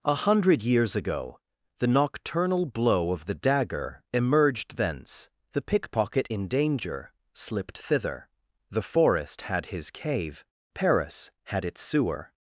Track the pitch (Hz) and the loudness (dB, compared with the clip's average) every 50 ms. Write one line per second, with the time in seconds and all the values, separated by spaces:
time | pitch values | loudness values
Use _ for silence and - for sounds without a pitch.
0 | _ 151 147 143 - 202 214 214 175 190 165 117 107 120 123 117 120 104 - 107 | _ 0 -2 2 2 4 4 6 6 6 4 4 4 4 4 4 4 2 0 -2
1 | 78 92 80 71 65 64 - _ _ _ _ _ _ _ _ _ 123 120 123 139 | -2 -2 -4 -4 -4 -8 -12 _ _ _ _ _ _ _ _ _ 0 2 4 4
2 | 147 143 - - _ - - 165 180 185 185 180 180 139 - 113 120 120 104 90 | 2 0 -2 -8 _ -4 -2 0 0 0 0 0 -2 -2 -2 2 4 4 4 4
3 | 85 85 90 82 80 90 95 76 - 131 139 143 127 90 - 73 67 65 - - | 4 2 0 -2 -2 -6 -6 0 2 2 2 2 0 0 -2 -4 -6 -6 -10 -14
4 | _ _ - 123 123 123 143 156 151 143 131 - - - - - 107 87 73 65 | _ _ -2 0 2 4 4 4 4 4 2 -2 -10 -10 -4 -2 -2 -2 -2 -6
5 | - - - - - - _ _ _ _ - 143 - - 208 208 - - - 113 | -8 -8 -8 -8 -8 -12 _ _ _ _ -6 -6 -2 0 -2 -2 -2 0 0 0
6 | 107 - - 135 - - 110 101 98 90 127 135 151 151 147 123 - 87 73 67 | 0 2 0 -2 -2 0 -4 -4 -2 0 0 0 0 0 0 -2 -4 -6 -8 -8
7 | 69 - _ _ _ _ _ - - - 110 104 92 - - - - - 156 131 | -10 -14 _ _ _ _ _ -8 -6 -4 -4 -4 -4 -6 -12 -16 -2 0 0 0
8 | 101 82 67 64 - _ _ _ _ _ _ _ _ _ 95 107 - - - 165 | 0 -4 -6 -6 -14 _ _ _ _ _ _ _ _ _ -4 -4 -4 0 2 4
9 | 165 131 92 80 73 - - - - - 98 87 - - - 87 78 - - - | 4 4 4 2 -2 -6 -10 -12 -6 -4 -4 -4 -4 -4 -6 -6 -6 -8 -10 -8
10 | - 151 143 107 85 78 71 - - _ _ _ _ _ _ - 190 180 135 87 | -6 -4 -2 -2 -2 -4 -8 -12 -20 _ _ _ _ _ _ -2 2 2 2 2
11 | 73 80 - - - - _ _ _ - - 95 - 87 - - - - - 151 | 0 -2 -6 -8 -8 -10 _ _ _ -4 -4 -2 -2 -4 -6 -6 -6 0 0 2
12 | 123 87 76 73 78 - _ _ _ | 2 2 -2 -4 -8 -16 _ _ _